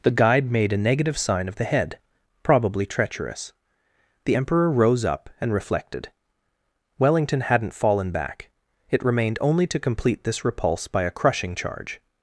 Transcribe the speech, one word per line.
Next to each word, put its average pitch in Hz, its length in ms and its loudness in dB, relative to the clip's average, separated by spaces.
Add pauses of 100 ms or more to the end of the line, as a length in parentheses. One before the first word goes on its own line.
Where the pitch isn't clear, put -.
The 127 80 4
guide 120 400 4
made 107 220 2
a 101 40 0
negative 143 400 0
sign 92 300 -2
of 98 80 -10
the - 80 -6
head, 113 360 -2 (440)
probably 101 420 2
treacherous. - 680 -6 (720)
The 110 120 2
Emperor 165 360 0
rose 120 340 4
up 73 240 -4 (120)
and 117 120 -2
reflected. - 560 -4 (880)
Wellington 143 440 2
hadn't 113 320 0
fallen 101 380 0
back. - 380 -8 (400)
It - 140 0
remained 117 380 0
only 165 260 2
to 156 120 -4
complete 120 440 0
this - 200 -6
repulse 87 440 -2
by 95 160 -2
a 87 80 -2
crushing 95 440 0
charge. - 460 -10 (220)